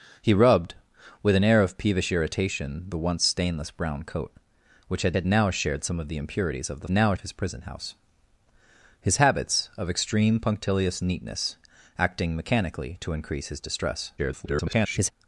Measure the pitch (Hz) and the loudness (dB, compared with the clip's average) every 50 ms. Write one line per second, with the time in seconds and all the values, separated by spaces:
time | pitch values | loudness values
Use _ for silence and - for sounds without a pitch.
0 | - - - _ - 117 104 92 117 127 117 87 82 - - - _ _ _ _ | -20 -20 -20 _ 2 4 6 8 8 8 8 6 4 -4 -14 -20 _ _ _ _
1 | - - - _ - 104 98 95 101 110 113 110 101 90 - - - 107 95 92 | -20 -20 -20 _ 2 4 4 6 6 6 6 6 6 4 0 -2 0 2 2 2
2 | 87 - 92 85 80 76 - - 95 95 - - 78 69 69 82 90 95 87 80 | 0 0 0 0 0 0 0 -2 -2 -2 -2 -6 -6 -6 -8 -10 -8 -8 -6 -2
3 | 80 87 87 85 - - - - 90 90 85 78 76 - - - 87 78 73 71 | -2 -2 0 0 0 0 0 0 0 0 0 -2 -6 -10 -6 -4 -4 -4 -4 -6
4 | 73 - - 85 67 - _ - _ _ _ _ _ _ _ _ _ _ 92 - | -8 -6 -6 -6 -6 -6 _ -20 _ _ _ _ _ _ _ _ _ _ -4 0
5 | - 92 80 92 82 90 101 110 107 95 87 - - 85 69 73 - - 87 85 | 0 0 0 2 2 4 4 4 4 2 0 0 -2 -2 -2 -2 -4 -4 -4 -4
6 | 80 73 80 76 71 73 - 107 98 80 69 64 - - 71 69 - - 92 101 | -4 -4 -6 -6 -6 -4 -4 -2 -2 -2 -2 -4 -6 -8 -8 -8 -4 0 2 2
7 | 110 107 95 - - - - - 101 87 - - - - - - - - - _ | 4 2 2 -2 -4 -12 -8 -6 -6 -6 -6 -8 -12 -12 -12 -12 -12 -14 -16 _
8 | _ _ _ _ _ _ _ _ _ _ _ _ _ _ _ _ _ _ _ _ | _ _ _ _ _ _ _ _ _ _ _ _ _ _ _ _ _ _ _ _
9 | _ 98 87 - 143 139 104 82 60 - - - - - _ - - 82 90 - | _ -2 2 4 4 4 4 2 -4 -2 -2 -4 -4 -6 _ -8 -6 -4 -4 -4
10 | - - - 107 107 110 113 113 - 117 107 104 - - 98 95 95 90 - - | -4 0 2 4 4 4 4 2 2 0 -2 0 0 0 2 2 2 0 0 -2
11 | 90 90 90 64 57 55 52 - - - - _ _ _ _ - - _ _ - | -2 -2 -2 -2 -4 -8 -8 -6 -6 -6 -8 _ _ _ _ -20 -20 _ _ -2
12 | 90 90 - - 92 82 82 80 - - 127 117 92 78 - - 67 64 85 - | -2 -2 0 -2 -2 -2 -2 -4 -2 0 0 2 2 -2 -4 -6 -8 -8 -10 -8
13 | - 95 80 78 78 - 78 69 69 - 73 - - - - - 92 71 - - | -6 -4 -4 -4 -4 -4 -6 -6 -6 -8 -10 -10 -8 -10 -6 -4 -4 -4 -4 -4
14 | - - _ - 73 67 - - - - 71 73 85 - - 110 107 - - - | -10 -12 _ -4 -4 -4 -4 -6 -6 -4 -2 -2 -2 0 2 0 0 0 0 -2
15 | 101 - _ _ _ | -2 -2 _ _ _